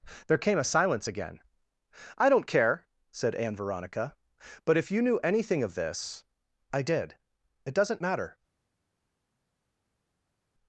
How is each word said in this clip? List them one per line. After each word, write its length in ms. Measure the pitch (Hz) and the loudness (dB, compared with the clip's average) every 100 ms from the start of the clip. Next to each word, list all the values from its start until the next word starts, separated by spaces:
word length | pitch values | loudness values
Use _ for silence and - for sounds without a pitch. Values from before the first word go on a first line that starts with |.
| - - | -20 -20
There 140 | - 156 | 0 2
came 180 | 208 185 | 2 2
a 60 | |
silence 440 | 127 165 185 120 - | 2 2 2 0 -4
again. 340 | 98 85 90 _ _ _ _ _ - - - | -8 -10 -12 _ _ _ _ _ -20 -20 2
"I 140 | 262 | 4
don't 160 | 247 - | 4 4
care," 400 | 147 113 160 _ _ _ | 4 4 2 _ _ _
said 220 | - 120 - | -2 -2 0
Ann 200 | 113 101 | -4 -4
Veronica. 600 | 98 92 90 113 127 _ _ _ - - | -4 -6 -6 -6 -6 _ _ _ -20 -6
"But 140 | - 160 | 2 2
if 120 | - | 2
you 120 | 202 | 0
knew 160 | 247 226 | 0 0
anything 400 | 160 214 220 175 | 0 0 0 -2
of 120 | 107 | -2
this" 500 | 87 80 - - - _ _ _ _ _ | -2 -6 -6 -10 -14 _ _ _ _ _
"I 100 | 135 | -4
did. 340 | 135 156 80 - _ _ _ _ - | -2 -2 -4 -12 _ _ _ _ -2
It 80 | |
doesn't 260 | 135 202 226 | 0 0 0
matter." 380 | 180 165 87 _ _ _ _ _ _ _ _ _ _ _ _ _ _ _ _ _ _ _ _ _ _ _ | -2 -4 -6 _ _ _ _ _ _ _ _ _ _ _ _ _ _ _ _ _ _ _ _ _ _ _